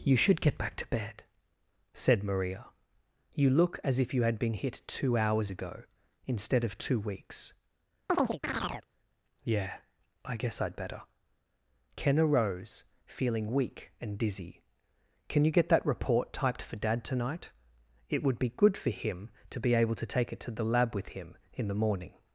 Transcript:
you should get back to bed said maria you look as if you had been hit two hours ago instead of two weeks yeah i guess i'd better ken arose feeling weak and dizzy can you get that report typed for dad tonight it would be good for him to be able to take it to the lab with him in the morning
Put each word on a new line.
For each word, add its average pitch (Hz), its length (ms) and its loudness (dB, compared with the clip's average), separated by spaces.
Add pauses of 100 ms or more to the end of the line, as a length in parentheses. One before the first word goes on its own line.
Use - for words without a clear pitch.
you 135 120 6
should 170 260 4
get - 160 2
back - 200 -6
to - 100 -8
bed 107 380 -6 (680)
said 110 300 2
maria 95 460 -2 (640)
you 139 180 4
look 165 320 2
as 131 160 0
if 131 160 0
you 120 80 4
had 113 160 0
been 113 160 0
hit - 340 -4
two 120 300 0
hours 107 340 2
ago 90 360 -8 (420)
instead 120 360 0
of 110 140 -4
two 120 220 2
weeks - 560 -6 (1900)
yeah 101 380 -2 (420)
i 123 140 -6
guess 113 240 -2
i'd 92 160 -4
better - 260 -8 (920)
ken 143 220 2
arose 110 680 0 (200)
feeling 113 420 -2
weak 123 520 -2
and 104 180 -6
dizzy 98 460 -4 (640)
can 147 160 2
you 156 80 4
get 165 180 4
that - 160 4
report - 480 0
typed - 300 -2
for - 140 -10
dad 113 280 -2
tonight 131 460 -4 (580)
it 147 140 0
would 131 160 0
be 120 120 0
good 202 280 4
for - 140 0
him 98 400 -6 (180)
to - 100 -6
be 120 140 4
able 113 220 4
to 110 100 -4
take 123 260 0
it - 100 -10
to 117 100 -8
the 113 120 -2
lab 117 300 2
with 98 160 -4
him 82 260 -12 (160)
in 117 140 -4
the 101 160 0
morning 98 340 0 (180)